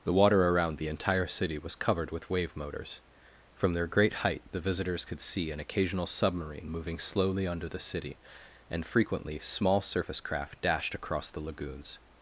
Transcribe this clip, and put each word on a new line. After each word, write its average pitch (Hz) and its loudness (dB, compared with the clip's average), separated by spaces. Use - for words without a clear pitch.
The 87 0
water 95 6
around 85 2
the 78 -4
entire 92 0
city 80 0
was - -2
covered 82 0
with - -8
wave 90 -2
motors. - -8
From 90 2
their 85 0
great 104 4
height - -2
the - -4
visitors 90 0
could - -6
see 82 0
an 73 -6
occasional 90 0
submarine 80 0
moving 82 -6
slowly 95 2
under 85 -4
the - -6
city, - -4
and 85 -4
frequently 85 0
small 98 4
surface - 0
craft - -6
dashed 80 0
across - -4
the 82 -8
lagoons. 71 -8